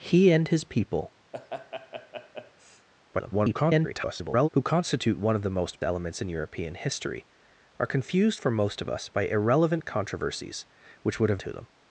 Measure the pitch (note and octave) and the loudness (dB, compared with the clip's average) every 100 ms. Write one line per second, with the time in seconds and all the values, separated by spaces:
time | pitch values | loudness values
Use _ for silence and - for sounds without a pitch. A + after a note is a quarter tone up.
0 | - F3 F#3+ D#3+ D#3+ D#3+ - - G2+ D#2+ | 4 6 8 6 4 0 0 -2 0 -2
1 | - _ _ - - - - - - - | -4 _ _ -16 -12 -14 -12 -16 -12 -16
2 | - B2 - - - _ - - _ _ | -14 -16 -16 -18 -18 _ -20 -20 _ _
3 | _ F#2 F#2+ G2 G#2+ - D#3 D#3 D#3+ - | _ -8 -2 0 2 2 2 4 2 -2
4 | - - F2+ B2 D3+ C#3 - E3 F3 C3+ | -6 -6 0 2 4 2 2 0 0 0
5 | A#2 D#2+ G#2+ A2 G2 F#2+ F2 - D#2+ F2+ | 0 2 2 0 0 -2 -2 -2 -4 -2
6 | F2 - F#2+ D#2+ D#2 - E2 - C#3+ - | -4 -6 -6 -4 -6 -6 -8 -4 -6 -4
7 | - A#1 - _ _ _ _ - B2 C#3 | -6 -8 -14 _ _ _ _ -6 -2 -2
8 | - F3+ A3 - C3+ A2 G2+ - F2 - | 0 2 2 2 0 2 0 -2 -6 -6
9 | - G2+ G2+ G#2+ G#2+ C#3 E3 E3 - - | -4 -4 0 2 4 4 4 0 -2 -4
10 | F#2+ F2 D2+ - - - - _ - - | -4 -4 -4 -6 -10 -12 -16 _ -20 -6
11 | A2+ - G#2+ G2 - - - _ _ | -4 0 0 2 -4 -10 -16 _ _